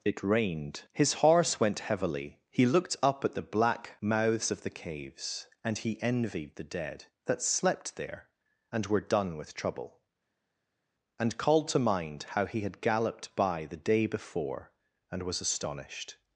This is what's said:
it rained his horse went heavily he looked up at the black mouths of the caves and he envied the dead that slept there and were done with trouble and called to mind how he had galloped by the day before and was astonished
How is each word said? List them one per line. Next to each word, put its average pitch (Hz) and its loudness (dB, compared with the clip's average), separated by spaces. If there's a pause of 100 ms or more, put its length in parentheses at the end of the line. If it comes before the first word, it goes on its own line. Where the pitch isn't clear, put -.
it - 0
rained 95 0
his - 2
horse 160 6
went 104 0
heavily 85 -2 (100)
he 127 6
looked 151 2
up 135 2
at - 0
the 85 -6
black - 0
mouths 110 2
of 101 -4
the 98 -4
caves - -10 (160)
and 110 -2
he - -4
envied 117 -2
the - -10
dead 73 -8 (180)
that 123 0
slept - -2
there - -10 (420)
and 107 -2
were 104 4
done 95 0
with 76 -12
trouble - -6 (1200)
and 117 0
called 151 4
to - 0
mind 87 0
how 101 0
he 107 -4
had 98 -6
galloped 110 -2
by 87 0
the 85 -10
day 110 4
before 73 -6 (380)
and 90 -6
was 90 -4
astonished - -6 (200)